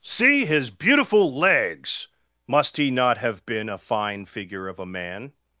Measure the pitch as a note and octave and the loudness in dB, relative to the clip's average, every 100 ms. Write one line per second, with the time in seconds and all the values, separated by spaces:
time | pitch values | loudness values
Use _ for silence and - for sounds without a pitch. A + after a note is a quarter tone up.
0 | - - B3 C#4+ F#3+ D3+ B2 G2+ F3+ C#4+ | -8 2 4 4 2 0 0 -2 4 4
1 | A#3 G#3+ F3 C3 F#3 D3+ G2 D2+ - - | 4 4 2 2 2 2 0 -4 -10 -10
2 | - _ _ _ - C#3 C#3 - C#3+ B2+ | -12 _ _ _ 0 2 2 -2 -2 2
3 | B2 A#2 A#2+ G2 - A2 G#2+ G2 - A2 | 0 0 -2 -6 -6 -6 -6 -10 -4 -2
4 | G#2 G2+ F#2+ - F#2 G2 F#2+ F#2 F#2 F#2 | -2 -6 -10 -12 -10 -10 -10 -10 -10 -8
5 | F2 F#2+ C#3 _ _ _ | -10 -10 -14 _ _ _